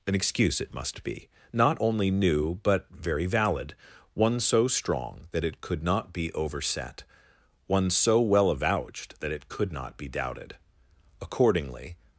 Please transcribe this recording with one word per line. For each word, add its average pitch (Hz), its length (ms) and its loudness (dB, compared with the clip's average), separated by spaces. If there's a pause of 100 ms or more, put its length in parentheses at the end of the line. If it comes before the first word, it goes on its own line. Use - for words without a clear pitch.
An 95 80 0
excuse - 440 0
it - 140 -6
must - 300 -8
be, - 260 -8 (240)
not 117 260 2
only 110 320 2
new, 85 520 2
but 98 280 2
very 78 340 -2
valid; 92 480 -2 (400)
one 113 260 2
so 117 280 2
strong 64 640 -4
that 82 120 0
it 80 160 -4
could 82 220 -4
not 90 320 -2
be 82 200 -4
overset; 73 720 -6 (640)
one 95 240 2
so 113 320 4
well 101 340 4
avouched 78 680 -4
that 76 100 -4
it 76 180 -8
could 98 240 -4
not 67 260 -10
be 73 120 -10
doubted. 65 480 -8 (640)
Accordingly 76 760 0 (240)